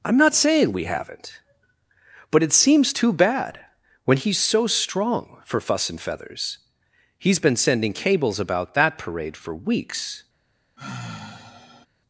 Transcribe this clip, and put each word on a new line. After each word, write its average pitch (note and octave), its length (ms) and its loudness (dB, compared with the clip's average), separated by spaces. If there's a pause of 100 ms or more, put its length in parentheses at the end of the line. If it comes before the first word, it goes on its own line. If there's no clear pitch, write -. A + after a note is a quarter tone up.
"I'm A#3 140 2
not D4+ 180 6
saying D4 360 4
we F2+ 140 -4
haven't. - 540 -8 (920)
But D#3+ 120 4
it D#3+ 100 0
seems C#4+ 400 4
too A#3 200 2
bad, G#3+ 460 0 (460)
when C3 120 4
he's G3 220 -2
so A3 260 0
strong - 800 -4
for - 160 -2
fuss - 280 -2
and E2 120 -10
feathers. - 560 -10 (640)
He's F#3 200 2
been C3 180 2
sending A2+ 360 0
cables C3+ 480 0
about F2+ 360 -4
that D#3 220 2
parade E2 380 -8
for - 180 -12
weeks." - 720 -6 (1900)